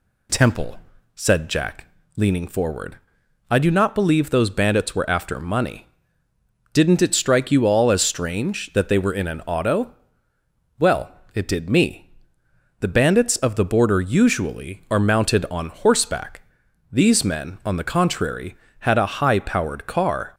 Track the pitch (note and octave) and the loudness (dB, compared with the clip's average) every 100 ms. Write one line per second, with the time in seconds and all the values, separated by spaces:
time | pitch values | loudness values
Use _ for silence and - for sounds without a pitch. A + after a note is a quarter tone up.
0 | _ _ _ - B2+ F2+ A#1 - - - | _ _ _ 2 2 2 -8 -10 -20 -20
1 | _ - - F2+ D#2 E2 A#1 - - _ | _ -6 0 0 0 -6 -6 -12 -20 _
2 | _ - G#2 F2+ E2+ - E2 C2 G1+ - | _ -2 0 0 -4 -4 -4 -6 -12 -16
3 | _ _ _ _ _ B2 E3 F3 G#3+ - | _ _ _ _ _ 0 2 2 0 0
4 | F#3+ D#3 C#3+ B2+ A2 G2 G#2 G#2 - G2 | 0 0 2 0 0 0 0 0 -2 -6
5 | - F2+ - C2+ E2+ A2+ F#2 - _ _ | -2 -4 -4 -10 -4 -4 -4 -8 _ _
6 | _ _ _ _ _ _ _ D3+ D#3+ F3+ | _ _ _ _ _ _ _ 2 4 4
7 | F3 - - B2+ C3 C#3+ B2+ G#2+ A#2+ F#2+ | 2 0 2 0 2 2 4 4 4 2
8 | - - E2+ F#2 D3+ G#3 - G#2 - G2+ | 0 -4 -4 -4 -4 -6 -4 -2 2 0
9 | F#2+ F#2+ F2+ D#2+ - E2 G2 F3 A#3+ _ | 0 -4 -4 -6 -4 -2 0 -2 -4 _
10 | _ _ _ _ _ _ _ _ E3+ E2+ | _ _ _ _ _ _ _ _ 2 2
11 | - - _ A2 - F2 E2 D3 F#2+ - | -4 -18 _ -6 -2 -4 0 2 2 -4
12 | _ - _ _ _ _ _ _ G2 E2+ | _ -20 _ _ _ _ _ _ -2 2
13 | C#3+ G3+ A#3+ - B2 G#2+ F#2 A2+ A#2 F#2+ | 4 4 2 -2 -2 0 0 2 4 2
14 | F#2 D3+ A#3+ - E2+ A1+ C2 F#2+ - G#2+ | 2 2 2 2 -6 -8 -14 -16 -4 0
15 | G#2 A2 G#2+ G#2+ - F2 E2 - G#3+ A3+ | 2 2 2 0 0 -6 -8 -2 0 2
16 | - - - - _ _ _ _ _ A2 | -2 -6 -10 -18 _ _ _ _ _ 2
17 | G#3 A3+ G2 D#2 C#2+ G2 G#2+ F2 - E3+ | 2 2 0 -4 -8 -10 -6 -4 -2 -2
18 | F3+ - D#2+ B1 C2+ - _ _ - A2+ | -2 -2 -6 -6 -12 -16 _ _ 0 0
19 | G2+ - C#3+ G#2 - F2+ D#2 C#2+ - - | 0 0 0 0 0 -4 -4 -8 -6 -2
20 | F3+ C#2+ - | -2 -4 -8